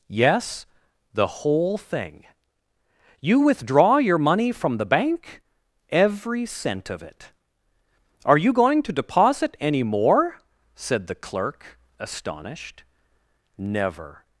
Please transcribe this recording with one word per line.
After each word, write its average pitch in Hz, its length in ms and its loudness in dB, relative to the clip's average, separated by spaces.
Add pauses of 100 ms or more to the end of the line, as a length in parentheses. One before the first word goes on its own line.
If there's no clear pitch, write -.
"Yes, 135 580 0 (480)
the 104 140 2
whole 165 500 -2
thing." 98 480 -10 (920)
"You 220 220 2
withdraw 196 560 4
your 208 200 2
money 180 340 2
from 131 260 -4
the 107 80 -2
bank?" 240 560 -2 (480)
"Every 208 560 0
cent 98 440 -8
of 82 140 -10
it." - 280 -20 (960)
"Are 143 120 6
you 208 160 2
going 269 300 2
to 196 100 -6
deposit 226 680 0
any 143 240 0
more?" 131 580 2 (340)
said 101 320 -4
the 92 80 -8
clerk, - 640 -8 (200)
astonished. - 840 -12 (760)
"Never." 95 680 -4 (160)